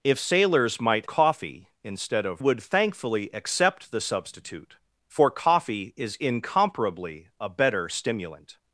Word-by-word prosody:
If 135 -1 +3
sailors 180 - +3
might 110 -2 +1
coffee 155 -1 0
instead 100 +1 -4
of 135 - -7
would 135 -4 +1
thankfully 130 - -1
accept - - 0
the - - -3
substitute, - - -7 0.3
for - - +4
coffee 165 - 0
is 110 -4 -7
incomparably 120 - -2
a 105 - -7
better 95 -2 +1
stimulant. 85 -7 -6
115 Hz, 125 wpm, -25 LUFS, 100-155 Hz, 0.3 s, for